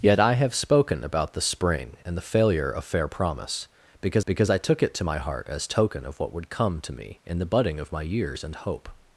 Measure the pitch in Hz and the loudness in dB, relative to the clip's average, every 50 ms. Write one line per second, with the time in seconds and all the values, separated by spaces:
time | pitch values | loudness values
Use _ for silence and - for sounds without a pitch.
0 | - 101 101 98 104 117 123 123 139 127 - - - - 143 147 139 - - 69 | 8 6 6 8 6 4 6 4 2 2 0 -4 2 4 6 4 6 4 0 -4
1 | 58 - - 80 76 - - 90 - - - - 92 87 82 69 64 57 - - | -2 -2 -2 -2 -2 -2 -2 -4 -2 -2 -2 2 2 2 2 2 -2 -8 -14 -14
2 | - 90 87 85 - - - 110 110 107 90 78 69 67 - 80 - - - 85 | -8 -6 -6 -6 -6 0 2 4 4 4 4 2 0 -2 -4 -6 -6 -2 -2 -2
3 | 78 73 - - 95 85 76 62 - - - - - _ _ _ _ - _ - | -2 -2 -2 -2 -2 -2 -2 -4 -8 -8 -8 -8 -8 _ _ _ _ -20 _ -6
4 | - 95 - 110 101 - 92 - 110 98 98 95 - - 160 - - - - - | -6 0 2 2 2 2 2 2 4 4 4 0 2 0 2 2 2 0 0 -4
5 | 98 80 76 76 69 80 71 58 - - 73 71 - - - - 110 107 - 73 | -2 -2 -2 -4 -4 -4 -6 -6 -6 -8 -6 -8 -6 -2 2 2 2 2 0 -6
6 | 62 67 - - - - - 85 82 - - - 117 101 87 76 - - 67 58 | -10 -10 -6 -6 -6 -6 -4 -10 -10 -8 -2 0 0 0 0 -4 -6 -10 -12 -12
7 | 52 50 - _ _ - 85 85 90 85 107 120 127 87 76 76 73 - - 78 | -12 -16 -16 _ _ -6 -4 -4 -2 2 2 2 2 2 -2 -4 -8 -8 -6 -6
8 | 78 82 95 120 101 71 65 - - 78 78 - - 104 80 - _ - - - | -6 -4 -2 -2 -2 -4 -6 -8 -10 -10 -10 -8 -6 -6 -6 -6 _ -16 -18 -18
9 | _ _ _ | _ _ _